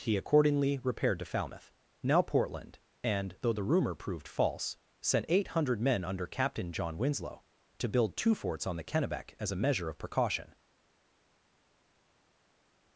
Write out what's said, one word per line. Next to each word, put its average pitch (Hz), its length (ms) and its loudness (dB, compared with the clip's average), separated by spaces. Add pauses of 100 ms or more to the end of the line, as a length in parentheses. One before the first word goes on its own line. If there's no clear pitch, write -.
He 110 160 2
accordingly 143 600 4
repaired 120 400 0
to 87 60 -6
Falmouth - 460 -6 (300)
(now 151 220 4
Portland); 90 560 -2 (240)
and, 98 380 0
though 117 120 2
the 104 80 -2
rumor 113 320 2
proved 82 340 -6
false, - 500 -2 (220)
sent - 300 0
eight 185 200 2
hundred 127 300 0
men 110 240 2
under 90 220 -2
Captain 98 480 -4
John 82 240 -4
Winslow 110 460 -4 (340)
to 117 120 -4
build 107 280 2
two 226 160 2
forts 87 320 -4
on 87 120 -2
the 82 60 -6
Kennebec 95 560 -4
as 107 120 -4
a 95 120 -2
measure 107 260 0
of 80 100 -10
precaution. - 560 -2 (2500)